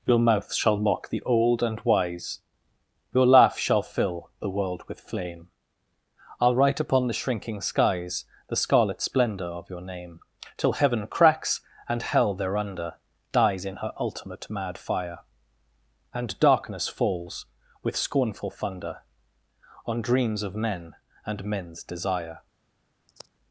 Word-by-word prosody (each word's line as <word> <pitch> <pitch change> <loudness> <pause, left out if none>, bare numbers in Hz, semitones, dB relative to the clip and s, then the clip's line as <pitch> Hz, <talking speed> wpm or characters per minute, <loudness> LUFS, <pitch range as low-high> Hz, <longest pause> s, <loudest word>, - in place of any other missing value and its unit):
Your 120 -1 +5
mouth 115 -3 +3
shall 105 -2 +3
mock 105 0 -1
the - - -3
old 120 0 +3
and 110 -1 -1
wise, 90 -7 0 0.7
Your 130 0 +6
laugh 130 +1 +9
shall - - +3
fill 85 -1 -3
the 100 - -3
world 95 -2 -3
with - - -9
flame, 85 -1 -7 0.9
I'll 120 0 +5
write 140 +3 +4
upon 130 -4 +2
the 115 - -2
shrinking 110 -3 -3
skies 90 -2 +1 0.2
The - - -4
scarlet - - +3
splendour 105 -8 +1
of 85 +1 -9
your 90 -1 -8
name, 90 -2 -11 0.4
Till - - +1
Heaven 120 -7 +1
cracks, 160 -2 +4 0.3
and 120 0 -2
Hell 100 -2 +2
thereunder 95 -3 -3 0.4
Dies 95 0 +3
in 95 - -6
her - - -5
ultimate - - -6
mad 95 -3 -5
fire, 85 -2 -4 1.0
And - - -4
darkness - - +3
falls, 85 -2 -3 0.4
with - - -3
scornful 120 -7 0
thunder, 95 -3 -6 0.9
On 115 0 -1
dreams 115 -3 +1
of 100 -1 -6
men 100 -7 -4 0.3
and 105 -2 -5
men's 90 -5 -5
desire. 85 -2 -4
100 Hz, 135 wpm, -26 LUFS, 90-120 Hz, 1.0 s, laugh